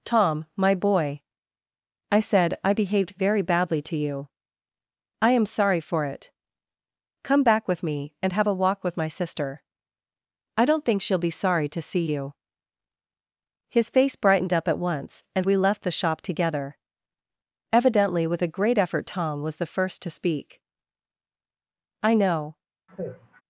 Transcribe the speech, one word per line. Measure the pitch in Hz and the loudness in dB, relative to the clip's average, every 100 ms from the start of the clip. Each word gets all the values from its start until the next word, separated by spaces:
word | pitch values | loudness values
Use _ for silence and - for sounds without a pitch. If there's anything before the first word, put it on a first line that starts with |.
"Tom, | - 233 180 151 160 | 0 2 2 0 -6
my | - 190 | 0 0
boy," | 190 202 196 147 143 _ _ _ _ _ _ _ _ _ | 2 2 2 0 -6 _ _ _ _ _ _ _ _ _
I | 208 | 0
said, | 214 196 170 - | 4 2 2 0
"I | 196 | 0
behaved | 202 196 202 185 | 0 0 0 -2
very | - 196 214 | -2 0 0
badly | 170 175 180 156 | 0 0 0 -2
to | - 151 | -2 -4
you. | 147 139 143 _ _ _ _ _ _ _ _ _ | -4 -4 -10 _ _ _ _ _ _ _ _ _
I | 226 | 2
am | 254 | 2
sorry | 214 - 202 175 | 2 0 2 0
for | - 165 | 0 -2
it. | 147 - - _ _ _ _ _ _ _ _ _ | -2 -6 -16 _ _ _ _ _ _ _ _ _
Come | - 277 | 0 2
back | 240 214 - | 4 2 0
with | 175 | -2
me, | 165 147 147 _ | -2 -4 -6 _
and | 190 | -4
have | 180 208 | 0 0
a | |
walk | 185 185 202 | 2 0 0
with | 180 170 | -4 -4
my | 156 | -6
sister. | - 170 - 139 139 _ _ _ _ _ _ _ _ _ - | -4 -6 -4 -6 -8 _ _ _ _ _ _ _ _ _ 0
I | |
don't | 254 311 | 2 2
think | 277 202 | 0 0
she'll | - 185 170 | 0 0 0
be | |
sorry | - 190 170 147 | -2 0 0 0
to | 170 | -4
see | - 175 160 | -4 -2 -2
you." | 147 139 - _ _ _ _ _ _ _ _ _ _ _ _ _ | -4 -6 -12 _ _ _ _ _ _ _ _ _ _ _ _ _
His | 233 226 | -2 2
face | 262 269 | 2 2
brightened | - 202 190 180 | 2 2 2 2
up | 170 175 | 0 0
at | 170 | -2
once, | 175 151 - - _ | -2 -4 -8 -16 _
and | 190 | -2
we | 185 196 | 0 2
left | 190 208 | 2 0
the | 185 | -4
shop | - 170 160 | -2 -2 -2
together. | - 165 165 151 139 - _ _ _ _ _ _ _ _ _ | -4 -2 -2 -2 -8 -14 _ _ _ _ _ _ _ _ _
Evidently | 226 247 214 202 170 | 4 4 2 2 0
with | 165 170 | 0 0
a | 170 | -4
great | 170 208 233 | 0 0 2
effort | 185 156 | 0 -2
Tom | - 190 160 147 | -4 -6 -4 -4
was | 156 - | -6 -6
the | 165 | -6
first | - 185 - | -2 -4 -4
to | 170 | -8
speak. | - 175 151 - - _ _ _ _ _ _ _ _ _ _ _ _ _ _ | -4 -4 -4 -8 -20 _ _ _ _ _ _ _ _ _ _ _ _ _ _
"I | 214 | 0
know | 226 196 160 151 - _ _ _ - - 508 _ _ | 2 2 0 -4 -12 _ _ _ -10 -10 -12 _ _